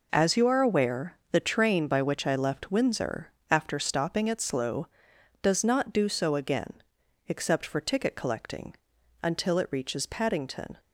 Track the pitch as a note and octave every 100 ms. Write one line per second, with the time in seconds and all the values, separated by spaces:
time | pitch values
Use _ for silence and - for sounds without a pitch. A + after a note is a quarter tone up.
0 | _ - E3 - A#3+ C4 C4 E3+ B2 B2
1 | E3 - _ C3 - - A3 F#3 D3+ C3+
2 | C3+ C#3+ C#3+ C3+ C3+ C#3 - G3 B3+ A3
3 | - - - _ _ D#3 - C#3+ - C#3+
4 | D3 G#3+ A3 A3+ - C3+ A#2+ A2 E3+ _
5 | _ _ _ _ G3 F#3+ A3 C4 - G#3
6 | G#3 - E3 C#3+ C3+ C3 - - _ _
7 | _ _ - - - D#3+ - D3+ - C4+
8 | - - C3 A2+ - - - - _ _
9 | _ _ E3 E3 F#3+ F3 - C3+ C3 C#3+
10 | - - A3+ F#3 C3+ - - - _